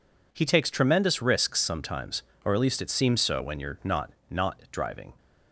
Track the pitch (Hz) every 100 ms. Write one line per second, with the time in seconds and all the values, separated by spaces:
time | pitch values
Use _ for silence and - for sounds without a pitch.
0 | _ _ _ - 156 170 - - 131 175
1 | 190 - 120 104 - - - 80 65 69
2 | 57 - _ _ 98 101 131 - - -
3 | 127 120 - 69 65 73 71 69 95 85
4 | - _ _ 85 92 - - - 62 -
5 | 50 - _ _ _